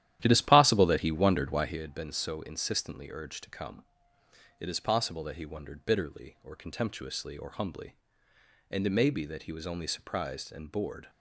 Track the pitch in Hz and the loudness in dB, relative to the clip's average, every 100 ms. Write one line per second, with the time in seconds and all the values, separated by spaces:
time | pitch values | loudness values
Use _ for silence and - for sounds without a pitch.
0 | _ _ 117 120 - 147 147 104 87 80 | _ _ 6 6 10 10 10 6 6 6
1 | 82 78 98 82 67 73 73 82 78 69 | 2 4 4 4 0 -2 -2 -4 -8 -10
2 | 78 - - 78 - 78 - 107 - 69 | -8 -6 -6 -8 -8 -8 -4 -4 -6 -12
3 | 71 76 78 - - - 62 - _ _ | -10 -10 -10 -12 -14 -12 -12 -12 _ _
4 | _ _ _ - - _ 87 85 - 113 | _ _ _ -20 -20 _ -8 -6 0 0
5 | - 82 76 73 76 78 73 76 - 107 | 0 -6 -8 -8 -10 -10 -12 -10 0 0
6 | 76 - 62 _ - 78 78 - - - | 0 -8 -18 _ -18 -14 -12 -4 -4 -4
7 | 64 - 71 73 71 - 98 69 - _ | -8 -8 -8 -10 -10 -6 -6 -6 -14 _
8 | _ _ _ _ _ _ _ 98 98 101 | _ _ _ _ _ _ _ -2 2 4
9 | 139 113 73 78 - 80 82 87 80 - | 2 0 -6 -10 -8 -8 -6 -6 -6 -8
10 | - 95 76 67 - 73 78 104 90 - | -6 -6 -6 -8 -12 -12 -8 -6 -6 -10
11 | 76 _ | -18 _